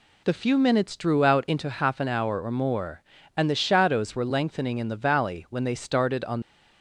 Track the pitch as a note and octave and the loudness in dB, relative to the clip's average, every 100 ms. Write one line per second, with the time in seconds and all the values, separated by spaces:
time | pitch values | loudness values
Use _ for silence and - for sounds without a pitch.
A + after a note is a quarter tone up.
0 | _ _ - E3+ A#3 C#4 C4 A3+ G3 - | _ _ -4 0 0 4 4 4 2 -2
1 | E3+ D3 C#3 C#3 - D3+ D3 A#2+ C#3 - | 0 4 6 4 2 -2 -4 -2 -2 0
2 | C3+ A#2+ A2 G2+ G#2 B2 C3+ A2+ F2 D#2 | -2 -2 -2 -2 -4 -2 -2 -2 -4 -10
3 | _ - - - D#3 C#3 - F#3 F#3+ B2 | _ -20 -8 -2 0 0 2 4 4 2
4 | G#2+ B2+ B2 C3+ D#3 - C3 A#2+ A2+ G#2+ | -2 -4 -2 -2 -2 -4 -4 -4 -4 -2
5 | C3+ D3 G#2+ F2 - B2 B2+ A#2+ - C3 | 0 0 0 -6 -8 -4 -4 -4 -2 0
6 | B2+ C3 - A#2 - _ _ _ | 0 -2 -4 -6 -8 _ _ _